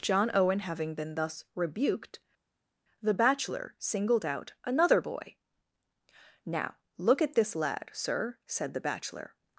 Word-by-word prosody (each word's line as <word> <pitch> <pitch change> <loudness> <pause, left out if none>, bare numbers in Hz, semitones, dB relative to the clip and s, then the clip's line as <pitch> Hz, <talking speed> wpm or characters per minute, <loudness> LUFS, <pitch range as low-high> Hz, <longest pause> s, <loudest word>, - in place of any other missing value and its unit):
John 200 +4 +3
Owen 190 0 +4
having 165 -5 -4
been 155 0 -6
thus 160 0 -3
rebuked, 180 - -1 0.8
the 215 -1 +3
Bachelor 275 - +2
singled 215 +2 +1
out 140 - -4
another 315 +8 +5
boy. - - -8 1.1
"Now, - - -3 0.2
look 245 - +4
at 300 -1 +1
this 220 -5 +3
lad, 155 -1 -2
sir," 235 +3 -2
said - - -3
the - - -4
Bachelor. - - -5
205 Hz, 130 wpm, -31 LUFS, 165-245 Hz, 1.1 s, another